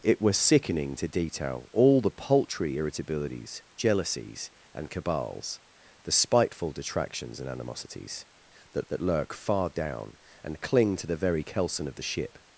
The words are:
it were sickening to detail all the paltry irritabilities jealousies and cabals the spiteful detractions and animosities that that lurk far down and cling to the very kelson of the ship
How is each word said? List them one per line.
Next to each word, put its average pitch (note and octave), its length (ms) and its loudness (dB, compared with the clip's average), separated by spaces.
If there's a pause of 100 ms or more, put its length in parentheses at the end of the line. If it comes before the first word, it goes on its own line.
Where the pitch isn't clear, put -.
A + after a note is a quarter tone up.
it - 160 4
were G#2 140 4
sickening D#2+ 600 4
to D2+ 140 -4
detail C#2+ 680 -4
all C3+ 260 8
the G#2 100 2
paltry F2+ 680 0
irritabilities D2 840 -4 (140)
jealousies D#2 720 -2 (220)
and D#2 180 -10
cabals C2+ 720 -4 (440)
the - 80 -4
spiteful G#2 600 2
detractions - 680 -6
and C2+ 120 -8
animosities A#1+ 760 -10 (480)
that C#2+ 160 -4
that - 140 -4
lurk D#2+ 340 0
far F#2+ 360 -2
down A#1+ 460 -6 (280)
and D2+ 160 -8
cling A2 360 4
to D#2+ 120 -8
the E2+ 80 0
very E2+ 260 0
kelson E2+ 460 -4
of C2 80 -10
the - 60 -10
ship - 360 -6 (200)